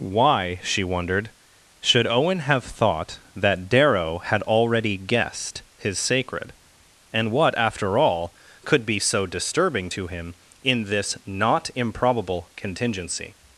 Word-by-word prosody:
Why, 95 -3 +2
she 100 - +1
wondered, 90 +3 -2 0.5
should 120 -1 +5
Owen 160 +11 +2
have 145 -5 +1
thought - - -2 0.2
that 90 +1 0
Darrow 100 - +4
had 105 +3 -1
already 110 -1 +2
guessed 105 +5 -2 0.2
his 95 -3 -3
sacred, 125 +5 -1 0.6
and 110 0 0
what, - - +3
after - - 0
all, 85 0 +1 0.3
could - - +3
be 110 -1 -1
so 100 -1 +1
disturbing 90 +1 -1
to 95 +1 -6
him 85 -1 -11 0.3
in 125 -4 +2
this 100 0 -1
not 110 +12 0
improbable 110 -7 -1
contingency? 95 -3 -5
105 Hz, 130 wpm, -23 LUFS, 90-120 Hz, 0.6 s, should